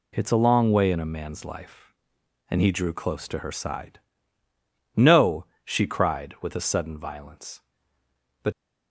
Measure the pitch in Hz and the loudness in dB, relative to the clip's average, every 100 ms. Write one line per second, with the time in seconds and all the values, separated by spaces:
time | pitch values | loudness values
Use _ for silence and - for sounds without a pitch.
0 | _ - 101 113 120 120 117 104 98 85 | _ -6 0 2 4 4 4 4 4 2
1 | 80 80 78 78 80 78 80 - _ _ | -2 -6 -8 -10 -12 -12 -16 -20 _ _
2 | _ _ _ _ _ 92 98 90 87 80 | _ _ _ _ _ 0 2 0 -4 -4
3 | - 78 - - 78 - - 69 - _ | -6 -6 -6 -8 -8 -8 -8 -8 -12 _
4 | _ _ _ _ _ _ _ _ _ - | _ _ _ _ _ _ _ _ _ 4
5 | 135 170 104 76 - _ - - 104 - | 6 8 6 0 -10 _ -8 -2 -2 2
6 | 90 71 71 - 85 90 - 92 80 78 | 0 0 -10 -10 -8 -6 -2 -2 -4 -10
7 | 76 73 73 78 - - _ _ _ _ | -12 -12 -16 -18 -20 -20 _ _ _ _
8 | _ _ _ _ 107 - _ _ _ | _ _ _ _ -6 -6 _ _ _